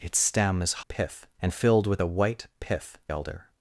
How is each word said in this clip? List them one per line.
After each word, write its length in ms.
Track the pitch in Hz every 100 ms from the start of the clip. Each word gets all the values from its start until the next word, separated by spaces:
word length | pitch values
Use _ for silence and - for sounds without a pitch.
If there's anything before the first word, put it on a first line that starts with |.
Its 160 | 90 -
stem 460 | - 107 101 92
is 180 | 87 - -
pith 380 | - 87 - - _
and 120 | 92
filled 340 | - 120 110 101
with 140 | 98
a 60 | 87
white 400 | 90 101 117 - _
pith 380 | - 80 - - -
elder. 400 | 76 73 85 - _